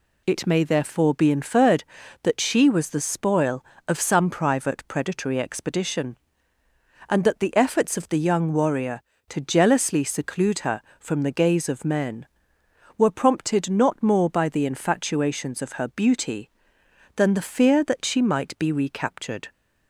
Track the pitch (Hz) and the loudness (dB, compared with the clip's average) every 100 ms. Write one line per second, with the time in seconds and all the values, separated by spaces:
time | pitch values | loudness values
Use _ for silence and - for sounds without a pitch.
0 | _ _ - 180 - 165 156 151 147 - | _ _ -4 -2 0 0 2 0 0 0
1 | 156 143 151 143 - 233 254 165 - - | 0 4 2 2 0 4 4 2 -2 -20
2 | - - - - - 220 285 190 151 151 | -20 -6 -4 -2 -2 4 4 4 -2 -6
3 | - - 202 196 135 127 _ - - 165 | -6 -4 0 2 0 -2 _ -14 -6 -4
4 | - 185 180 - 156 135 139 - - 147 | 2 2 2 0 -2 0 -4 -8 -6 -6
5 | 139 - 135 131 - - - 180 185 - | -4 -6 -4 -4 -4 -8 -6 -6 -4 -6
6 | 131 117 _ _ _ _ _ _ _ _ | -6 -10 _ _ _ _ _ _ _ _
7 | - 202 196 - 196 - 262 - - - | -4 2 2 0 0 2 2 0 -2 -6
8 | - 160 170 170 165 156 156 143 127 120 | -4 -2 0 0 0 0 0 0 -4 -8
9 | _ _ _ - 139 170 190 262 - 156 | _ _ _ -10 0 4 6 4 2 -2
10 | 135 - - - 196 202 131 110 _ _ | -2 -6 -6 0 0 0 -4 -6 _ _
11 | - 151 139 135 170 170 - 131 156 151 | -4 -2 -2 2 2 2 -2 -4 -2 -2
12 | 131 113 - _ _ _ _ _ _ - | -4 -8 -16 _ _ _ _ _ _ 0
13 | 214 - 262 262 - 208 180 190 262 - | 0 4 2 2 -2 -2 0 2 2 2
14 | 214 202 175 170 160 151 139 131 - 170 | 2 2 2 0 -2 0 -2 -2 -4 -4
15 | - 151 147 139 139 123 131 - 123 - | -2 -2 -2 -2 -8 -8 -10 -8 -8 0
16 | 220 247 - 107 - _ _ _ _ _ | 2 2 -2 -8 -12 _ _ _ _ _
17 | _ - 202 196 - - 254 294 302 - | _ 0 2 2 -4 2 4 4 0 -4
18 | - 262 240 139 147 - 156 147 139 - | -2 0 0 0 -4 -4 -2 0 -4 -4
19 | 127 - - 104 - _ _ _ | -8 -6 -10 -10 -12 _ _ _